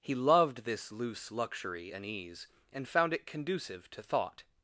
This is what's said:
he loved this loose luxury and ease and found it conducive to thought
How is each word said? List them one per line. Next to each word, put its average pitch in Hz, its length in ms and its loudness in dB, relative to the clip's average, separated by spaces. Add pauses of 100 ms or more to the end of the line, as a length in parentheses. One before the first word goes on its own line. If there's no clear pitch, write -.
he 139 140 -2
loved 135 500 6
this 110 280 -4
loose 113 380 -6
luxury 95 640 -4
and 98 140 -8
ease 90 420 -8 (240)
and 135 160 -6
found 165 240 4
it - 140 -2
conducive 151 640 -6
to - 120 -12
thought - 420 -2 (200)